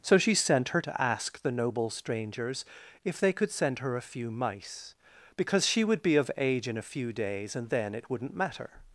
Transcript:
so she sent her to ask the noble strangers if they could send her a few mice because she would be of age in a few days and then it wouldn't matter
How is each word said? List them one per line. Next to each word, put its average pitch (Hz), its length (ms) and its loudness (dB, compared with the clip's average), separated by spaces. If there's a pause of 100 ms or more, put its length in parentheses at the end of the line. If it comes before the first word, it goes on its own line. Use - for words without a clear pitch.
so - 160 8
she 214 160 4
sent 135 360 4
her 170 120 0
to - 180 -8
ask - 400 -2
the 135 120 -2
noble 120 380 0
strangers 117 760 -4 (400)
if 165 140 -4
they 190 140 4
could 202 180 -2
send 135 280 0
her 127 180 -2
a 123 60 -4
few 117 280 -8
mice 113 640 -6 (420)
because 190 280 2
she 226 200 2
would 214 180 2
be 160 140 4
of 143 200 4
age 131 320 0
in 113 80 -4
a 110 60 -4
few 123 300 -6
days 101 440 -4
and 117 140 -6
then 107 240 0
it 117 160 -10
wouldn't 123 260 -4
matter - 340 -4 (240)